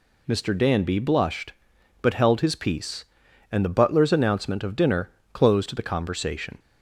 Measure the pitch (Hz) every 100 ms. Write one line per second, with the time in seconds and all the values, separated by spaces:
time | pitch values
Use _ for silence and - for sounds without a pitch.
0 | _ _ - 113 - 95 127 120 90 95
1 | 135 151 90 - - _ _ _ _ _
2 | 123 - 117 117 160 - - 76 - -
3 | - _ _ _ _ 107 95 95 117 156
4 | 151 160 113 104 - 95 101 110 170 90
5 | 87 _ _ - 120 101 - 120 - 85
6 | 87 87 82 73 - - _ _